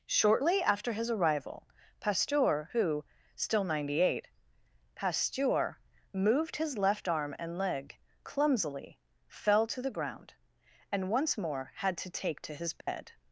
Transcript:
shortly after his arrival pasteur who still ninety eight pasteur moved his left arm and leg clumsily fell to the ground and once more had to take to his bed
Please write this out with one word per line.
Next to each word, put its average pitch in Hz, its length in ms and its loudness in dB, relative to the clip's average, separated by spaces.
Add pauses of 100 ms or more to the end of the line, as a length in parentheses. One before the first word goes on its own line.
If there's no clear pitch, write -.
shortly 269 560 4
after 208 300 0
his 226 180 -4
arrival 160 560 0 (320)
pasteur 196 720 0
who 165 340 0 (300)
still - 300 0
ninety 147 340 0
eight 165 300 2 (680)
pasteur 180 880 0 (320)
moved 226 420 2
his 302 240 -2
left 196 300 2
arm 156 320 0
and 170 180 -6
leg 160 400 -4 (240)
clumsily 208 800 0 (260)
fell 214 400 2
to 247 160 -8
the 240 140 -4
ground 139 380 -6 (580)
and 190 180 -2
once 277 260 0
more 147 380 -4
had 190 240 -2
to - 120 -10
take 175 320 -4
to 151 120 -10
his 131 200 -6
bed - 360 -8 (220)